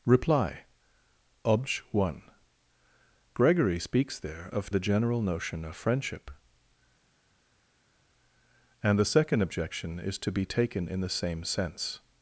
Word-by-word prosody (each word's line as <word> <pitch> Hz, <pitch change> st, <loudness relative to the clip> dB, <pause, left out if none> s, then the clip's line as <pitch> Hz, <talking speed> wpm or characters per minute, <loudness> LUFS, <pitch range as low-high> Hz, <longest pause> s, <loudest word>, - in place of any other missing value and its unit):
Reply 125 Hz, +1 st, +4 dB, 0.8 s
Obj. 115 Hz, +4 st, +2 dB
One: 95 Hz, -9 st, 0 dB, 1.1 s
Gregory 120 Hz, -, +5 dB
speaks 125 Hz, +10 st, 0 dB
there 80 Hz, +3 st, -10 dB
of 95 Hz, 0 st, -5 dB
the 100 Hz, 0 st, +1 dB
general 110 Hz, +4 st, +1 dB
notion 85 Hz, -3 st, -3 dB
of 80 Hz, -, -10 dB
friendship: 120 Hz, -, -2 dB, 2.5 s
and 105 Hz, 0 st, +4 dB
the 105 Hz, -, +6 dB
Second 155 Hz, +3 st, +4 dB
Objection 85 Hz, -1 st, -4 dB
is 95 Hz, +1 st, -4 dB
to -, -, -3 dB
be 95 Hz, 0 st, 0 dB
taken 100 Hz, -5 st, -1 dB
in 95 Hz, -, -4 dB
the 90 Hz, -1 st, -2 dB
same 85 Hz, -2 st, -2 dB
sense. -, -, -3 dB
100 Hz, 120 wpm, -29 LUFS, 90-120 Hz, 2.5 s, the